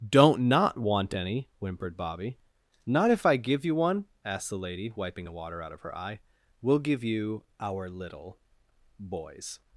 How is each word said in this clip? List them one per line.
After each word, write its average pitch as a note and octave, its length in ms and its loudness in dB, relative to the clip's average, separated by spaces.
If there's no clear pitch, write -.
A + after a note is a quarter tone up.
"Don't C3 400 8
not C#3+ 300 4
want G#2 360 0
any," G2+ 360 -4
whimpered F#2 360 -6
Bobby. F2 440 -8
"Not E3 260 2
if A#3 140 0
I D3+ 120 6
give C3 260 0
you D#3+ 120 0
one?" F3+ 300 2
asked G2 240 -6
the G2+ 80 -6
lady, F#2 380 -6
wiping F2+ 320 -6
the F2 80 -12
water E2+ 300 -10
out D#2+ 100 -10
of D#2+ 100 -16
her - 120 -10
eye. G2 260 -10
"We'll C3+ 160 4
give C#3+ 240 0
you A2 420 -2
our F#2+ 300 -6
little F2+ 480 -12
boy's." E2+ 600 -10